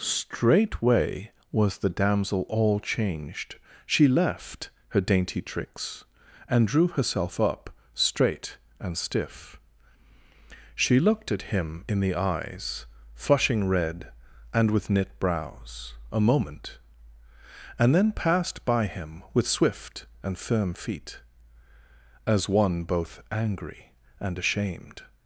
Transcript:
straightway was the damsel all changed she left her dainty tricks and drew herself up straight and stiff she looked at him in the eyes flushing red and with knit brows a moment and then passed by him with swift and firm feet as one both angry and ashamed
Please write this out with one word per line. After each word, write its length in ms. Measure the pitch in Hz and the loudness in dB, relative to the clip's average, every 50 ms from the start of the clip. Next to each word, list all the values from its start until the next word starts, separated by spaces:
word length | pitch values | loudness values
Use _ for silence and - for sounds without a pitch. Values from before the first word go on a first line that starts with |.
straightway 1300 | - - - - - _ - - 120 113 139 202 226 214 - - 117 120 120 95 76 - 50 80 104 - _ _ _ _ | -4 -4 -4 -4 -6 _ -6 2 4 6 6 6 4 2 -2 0 2 4 4 4 4 0 -2 -8 -10 -12 _ _ _ _
was 260 | - 110 107 101 - | 2 2 2 2 2
the 120 | - - 95 | 0 -2 -2
damsel 580 | 87 - 98 101 104 101 98 - 104 95 - - | 0 2 2 2 2 2 0 0 -2 -2 -2 -2
all 300 | 110 110 110 107 104 104 | 0 2 2 2 2 0
changed 760 | - - - - 110 98 85 78 73 73 92 - - _ - - _ - - - _ | -2 -4 -4 -2 -2 -2 -2 -4 -8 -10 -10 -12 -12 _ -14 -20 _ -20 -20 -20 _
she 220 | - - - 151 | -4 4 4 6
left 640 | 135 127 165 180 135 85 - - - - _ - - _ _ _ _ - | 6 6 4 2 0 -2 -4 -10 -16 -12 _ -14 -16 _ _ _ _ -2
her 60 | 104 | -2
dainty 420 | 92 - 101 92 90 - - 90 - | 2 4 2 2 2 0 -4 -6 -6
tricks 640 | - - 87 - _ _ - - - - - - _ _ _ _ - - - - - | -6 -8 -8 -8 _ _ -12 -12 -12 -12 -16 -20 _ _ _ _ -20 -20 -20 -6 0
and 180 | 127 120 113 | 2 4 4
drew 200 | 104 120 151 175 | 4 4 2 2
herself 520 | 175 - - 123 - - 101 87 90 - - | 2 2 -2 -2 0 0 -2 -2 -2 0 0
up 300 | 110 92 - - _ - - _ _ _ _ | 0 0 0 -4 _ -18 -18 _ _ _ _
straight 640 | - - - - - 135 104 78 - - - - _ _ _ _ _ | -4 -4 -4 2 2 2 2 2 -2 -10 -14 -14 _ _ _ _ _
and 180 | - 92 82 | -6 -6 -4
stiff 600 | - - - - 117 78 - - - - - - - _ _ _ _ _ _ - _ - - - - - - _ - - - - - - - - | -4 -6 -2 -2 -2 -4 -4 -10 -18 -18 -20 -20 -20 _ _ _ _ _ _ -20 _ -20 -20 -20 -20 -20 -20 _ -20 -20 -20 -20 -20 -20 -16 -4
she 260 | - - - 123 127 | -4 2 4 4 4
looked 320 | 160 208 220 214 - - | 4 4 2 0 -2 -4
at 220 | 110 92 - - - | -4 -4 -2 -2 -2
him 320 | 95 82 78 80 85 - | -2 -2 -2 -6 -10 -6
in 120 | - 104 101 | -2 0 2
the 160 | 98 95 87 | 2 2 0
eyes 720 | 82 95 95 85 78 - - - - - - - - - - - - - - - | 0 0 0 -2 -2 -4 -8 -10 -10 -10 -10 -10 -10 -14 -16 -20 -20 -20 -20 -18
flushing 540 | - - - 143 131 - - 123 107 98 | -10 2 2 4 4 4 0 0 0 2
red 440 | 95 95 90 82 80 82 87 - - - - - - - - - - - | 2 2 2 0 -2 -4 -8 -12 -16 -18 -20 -20 -20 -20 -20 -18 -2 2
and 160 | 117 113 107 | 4 4 4
with 180 | 107 104 - - | 4 2 2 2
knit 300 | 101 98 95 - - - | 2 2 2 0 -4 -2
brows 760 | 95 90 87 80 78 65 - - - - - - - - - - - - | 0 0 0 0 -4 -8 -12 -14 -16 -14 -14 -14 -14 -14 -14 -16 -12 -4
a 80 | - 110 | 0 2
moment 600 | 107 110 135 147 104 73 73 - - - - - _ - - - - - - - - - - - - - - - - - - | 4 4 4 4 0 -2 -8 -14 -16 -16 -18 -18 _ -20 -20 -20 -20 -20 -20 -20 -20 -20 -20 -20 -20 -20 -20 -20 -20 -18 -2
and 160 | - 120 123 143 | 2 4 4 6
then 180 | 180 208 220 | 4 4 2
passed 540 | - - - 165 170 185 170 - - - - | 0 0 0 2 2 2 0 -2 -8 -6 -2
by 220 | - 120 117 110 | 0 0 2 0
him 340 | 95 - 98 80 78 80 82 - - - | -2 -4 -8 -10 -10 -12 -16 -16 0 0
with 120 | 123 110 | 0 2
swift 600 | - - - 170 127 - - - - _ - - - - - - | 2 2 2 2 2 2 -2 -16 -16 _ -18 -18 -18 -20 -8 -6
and 120 | 98 92 | -6 -6
firm 380 | - - - 120 110 104 90 87 | -6 -2 -2 0 0 0 -2 -4
feet 480 | - - - 98 73 - - - - - _ _ - - - - - - - - - - _ - - - - - - _ | -6 -6 -6 -6 -6 -8 -16 -18 -18 -20 _ _ -20 -20 -20 -20 -20 -20 -20 -20 -20 -20 _ -20 -20 -20 -20 -20 -8 _
as 240 | 117 110 101 - - | 0 0 2 2 2
one 360 | 95 107 104 95 87 85 85 | 2 2 4 2 0 -2 -2
both 360 | 85 90 87 82 - - - - - | -2 -2 -2 -2 -4 -10 -20 -12 -6
angry 600 | 107 107 113 110 98 82 82 78 - - - _ _ _ _ _ - - | -4 -2 -2 -2 -4 -4 -8 -12 -12 -14 -20 _ _ _ _ _ -14 -8
and 200 | - 95 87 - | -6 -6 -4 -2
ashamed 640 | - - - 104 101 98 87 - - - - - - - _ _ _ | -2 -2 -2 -2 -2 -4 -4 -8 -12 -18 -20 -20 -20 -20 _ _ _